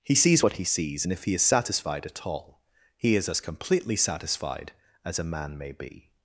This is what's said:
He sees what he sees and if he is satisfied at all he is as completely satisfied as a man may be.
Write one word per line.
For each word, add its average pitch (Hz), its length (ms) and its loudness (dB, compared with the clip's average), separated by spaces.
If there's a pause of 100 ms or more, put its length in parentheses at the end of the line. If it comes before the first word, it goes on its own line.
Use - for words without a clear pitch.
He 139 120 2
sees 165 280 6
what 107 120 6
he 90 120 -6
sees 73 420 -2
and 87 80 -2
if 92 120 -4
he 101 100 0
is 87 80 0
satisfied 80 640 0
at - 200 -12
all - 360 -10 (360)
he 113 180 4
is 98 140 2
as 87 120 -2
completely 113 540 -2
satisfied - 760 -4 (320)
as 87 160 -4
a 87 40 -2
man 76 340 -6
may 71 140 -10
be. - 400 -14 (120)